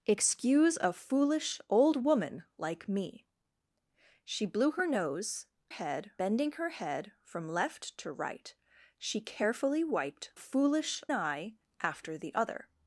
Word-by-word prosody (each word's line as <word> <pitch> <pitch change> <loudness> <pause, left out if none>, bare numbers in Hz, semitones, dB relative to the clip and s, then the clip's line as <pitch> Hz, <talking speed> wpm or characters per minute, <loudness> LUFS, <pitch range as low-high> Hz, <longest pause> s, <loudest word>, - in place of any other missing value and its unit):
"Excuse 275 +8 +6
a 180 - +4
foolish 285 - +1
old 285 -2 +6
woman 300 -10 +2
like 165 +4 -6
me." 200 +3 -4 1.0
She 215 - -2
blew 235 - +3
her 360 +3 0
nose, 280 - -1 0.2
head 205 - -5
bending 225 +11 +1
her 335 +2 -3
head 210 -9 -5
from 165 -2 -8
left 175 - -2
to - - -8
right, - - -7 0.4
she 215 - -2
carefully 275 +9 0
wiped 325 - -3
foolish 285 +4 +1
eye 165 - -1 0.3
after 160 -1 -3
the - - -10
other. 225 0 -1
245 Hz, 125 wpm, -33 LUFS, 195-300 Hz, 1.0 s, Excuse